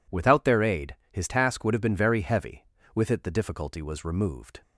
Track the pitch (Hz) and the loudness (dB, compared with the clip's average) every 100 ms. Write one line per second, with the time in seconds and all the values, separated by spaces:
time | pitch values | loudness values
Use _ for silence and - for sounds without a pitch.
0 | _ 92 117 147 - 113 110 87 71 - | _ 0 4 4 6 4 4 0 -6 -14
1 | _ - 87 127 131 - 110 110 113 95 | _ -8 -2 0 0 0 -2 0 0 2
2 | 107 117 92 107 57 - _ _ _ - | 2 2 0 -2 -2 -16 _ _ _ -2
3 | 110 113 - 87 104 85 76 82 76 76 | 0 0 0 -2 -2 -6 -8 -8 -8 -6
4 | 82 87 101 64 57 - _ | -4 0 0 -2 -16 -20 _